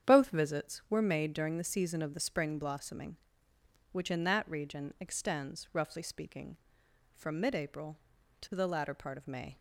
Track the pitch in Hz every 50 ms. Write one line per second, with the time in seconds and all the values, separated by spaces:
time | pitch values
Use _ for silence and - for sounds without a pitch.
0 | _ - 262 277 262 - - 156 151 147 151 147 - - - - - _ 214 220
1 | 220 202 165 156 156 156 151 160 156 156 165 170 170 - - 202 180 170 170 160
2 | 156 147 143 - - - _ 180 160 151 151 147 147 143 139 139 - - 139 135
3 | 135 143 160 _ _ _ _ _ _ _ _ _ _ _ _ _ _ _ - 185
4 | 180 - 180 170 170 180 196 214 - - 160 151 147 143 - 143 143 143 - _
5 | 185 - - - - 202 170 147 139 135 160 - - - - 165 151 - - 165
6 | 160 - - - 156 160 - - - - 160 - _ _ _ _ _ _ _ _
7 | _ _ _ - - 160 151 165 202 269 - 165 143 143 - 143 156 156 156 -
8 | _ _ - _ _ _ _ _ - - 202 185 190 180 175 156 147 143 139 -
9 | - 139 135 139 - - 131 123 131 143 131 -